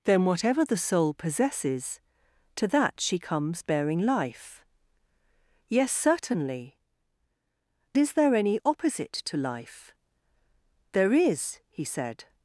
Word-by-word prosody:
Then 190 -2 +5
whatever 230 - +2
the 230 - -1
soul 165 -4 +2
possesses, 150 - -2 0.5
to 215 - 0
that 290 +2 +2
she 185 -3 0
comes 165 +1 -4
bearing 155 +2 0
life? 260 +6 -2 1.0
Yes, 255 +2 +2
certainly. 145 - 0 1.2
Is 290 0 +4
there 295 -5 +5
any 210 0 +2
opposite 300 0 -1
to 160 - -4
life? 125 -4 -7 1.0
There 190 +3 +4
is, 330 +4 +2
he - - -9
said. - - -6
190 Hz, 110 wpm, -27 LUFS, -, 1.2 s, Then